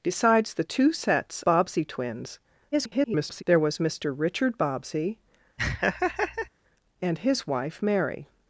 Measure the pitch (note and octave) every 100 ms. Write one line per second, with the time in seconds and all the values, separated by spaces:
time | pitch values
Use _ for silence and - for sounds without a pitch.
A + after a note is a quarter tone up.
0 | - - A#3 A3+ A3 - E3 - C#4 D#4+
1 | - D3 - - - E3+ F#3 - D#3 -
2 | B2 A#2 B2 - _ _ _ D4 A#3 A#3+
3 | C#4 F3+ - - - E3+ D3+ - D#3+ -
4 | D3+ C3+ D#3+ - C4 - D3+ C3 - D#3
5 | E3+ A3+ _ _ _ - - - - -
6 | F4+ - G#4 - G#4+ _ _ _ _ _
7 | F3+ E3 B3 C4+ - C3 C#3+ - G#3 G3+
8 | D3 - D3 _